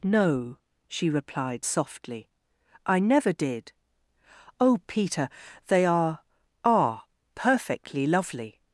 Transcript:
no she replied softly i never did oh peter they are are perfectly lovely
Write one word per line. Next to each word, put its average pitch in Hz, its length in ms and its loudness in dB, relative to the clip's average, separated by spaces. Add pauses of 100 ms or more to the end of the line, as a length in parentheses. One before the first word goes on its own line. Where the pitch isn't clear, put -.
no 165 540 0 (300)
she - 240 -2
replied 131 540 -4
softly - 640 -6 (560)
i 185 140 2
never 220 340 2
did 131 400 -6 (840)
oh 247 300 4
peter 170 400 -2 (400)
they 185 160 4
are 170 360 2 (440)
are 151 400 2 (300)
perfectly 147 720 -2
lovely 147 560 -4 (120)